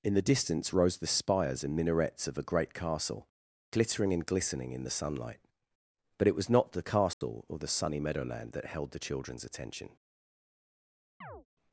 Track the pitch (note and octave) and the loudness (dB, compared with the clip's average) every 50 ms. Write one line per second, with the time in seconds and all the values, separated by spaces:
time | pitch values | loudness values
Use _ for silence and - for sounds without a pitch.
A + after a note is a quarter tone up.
0 | - G#2+ G2+ G2 F#2+ - C#3 C3 - - E2+ D#2+ D#2+ - - F#2 F2 F#2 - - | 2 4 2 4 4 4 4 4 2 0 -2 -2 -2 0 4 4 4 4 4 0
1 | E2 - - - - - G2 F#2+ E2+ C2+ C2 B1 C#2 C#2 D2+ E2 E2 E2+ E2 E2 | -4 -2 -2 0 2 2 2 2 2 0 -2 -2 -4 -2 -2 0 2 2 2 2
2 | D#2+ - - - - D#2 B1+ D2 C#2+ - F2+ E2+ D#2 - - - F2 E2 D#2+ D#2 | 2 0 -2 -6 -8 -6 -6 -6 -4 0 0 0 0 0 -6 -6 -2 -2 -2 -2
3 | - - - - - _ _ _ _ _ _ _ _ _ - A2+ A2+ - - - | -2 -6 -6 -8 -10 _ _ _ _ _ _ _ _ _ 2 2 2 2 2 0
4 | G#2 G2 F#2 E2+ D#2+ - F#2 F#2 - - - C2+ B1 B1+ B1+ B1+ B1+ B1 - - | 2 2 2 0 0 0 0 0 0 -2 -4 -4 -6 -6 -8 -8 -6 -6 -6 -4
5 | D2+ D2 D2 B1+ A#1 A#1 A1 - _ _ _ _ _ _ _ _ _ _ _ _ | -4 -4 -4 -4 -6 -8 -10 -14 _ _ _ _ _ _ _ _ _ _ _ _
6 | _ _ _ - G2+ G#2 - G2 F#2+ - A#2 B2 - - - F2+ - - - G#2 | _ _ _ 4 4 4 4 4 2 6 6 6 6 4 -2 -6 -4 2 4 4
7 | G2 F2+ - _ - A#1 A1 A1 - - E2 D2+ D2+ D#2 - - F2+ D#2 D2+ D2 | 4 4 2 _ -6 -6 -6 -10 -10 -10 -8 -6 -4 -4 -2 -2 0 -2 -2 -2
8 | D2 D2+ D2 D2 C2 B1 A#1+ A#1 A1+ A1+ - D2 - - - D#2+ C#2+ C2+ - D2 | -2 -2 -2 -2 -4 -4 -6 -8 -8 -8 -8 -8 -8 -6 -6 -6 -6 -6 -8 -10
9 | - - C#2+ C2+ C2 - B1 A#1+ - A#1 - - C2 A1+ - - G1+ G1+ - _ | -6 -4 -6 -6 -6 -8 -10 -10 -12 -12 -10 -10 -10 -10 -10 -12 -14 -14 -16 _
10 | _ _ _ _ _ _ _ _ _ _ _ _ _ _ _ _ _ _ _ _ | _ _ _ _ _ _ _ _ _ _ _ _ _ _ _ _ _ _ _ _
11 | _ _ _ _ - - C5+ F#4+ - _ _ _ _ _ | _ _ _ _ -16 -14 -14 -16 -18 _ _ _ _ _